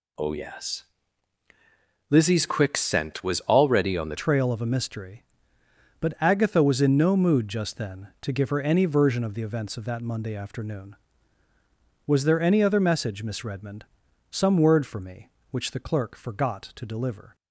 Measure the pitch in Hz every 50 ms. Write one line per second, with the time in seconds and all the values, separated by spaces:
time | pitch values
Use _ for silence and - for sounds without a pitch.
0 | _ _ _ - 76 76 76 71 67 - - - - - - - _ _ _ _
1 | _ _ _ _ _ _ _ _ _ _ _ _ _ _ _ _ _ _ _ _
2 | _ _ 143 156 156 175 180 165 - - - - 147 135 - - - - - 85
3 | 78 78 - - - 92 90 - - - 107 127 147 135 123 101 87 95 92 85
4 | 78 78 76 - - 165 147 135 131 127 120 104 120 117 123 131 - - - 107
5 | 95 92 101 - _ _ _ _ _ _ _ _ _ _ _ _ _ _ _ _
6 | - 165 156 - 156 170 202 196 220 208 - 170 147 143 135 123 143 135 135 139
7 | 156 180 196 190 180 175 156 127 113 104 104 113 107 - - - 113 95 92 95
8 | 101 - _ _ - - 131 139 135 - 147 143 135 147 165 180 190 170 143 147
9 | 143 139 117 120 120 110 98 113 110 104 110 117 107 101 - 123 104 120 120 117
10 | 120 117 117 110 110 113 107 101 101 98 - - 107 107 107 98 95 98 101 _
11 | _ _ _ _ _ _ _ _ _ _ _ _ _ _ _ _ _ _ _ _
12 | _ - 147 139 135 156 160 165 165 175 202 214 208 196 202 208 190 175 165 -
13 | - 120 101 101 107 110 101 - - 113 98 95 104 104 101 107 - _ _ _
14 | _ _ _ _ _ _ - - 190 190 196 170 156 160 160 156 135 - - 104
15 | 90 92 92 95 - _ _ _ _ _ - 127 - - - 120 _ - 165 147
16 | 117 - - - - 123 104 98 139 123 104 95 - - - - 117 104 113 110
17 | 123 131 107 98 - 117 _ _ _ _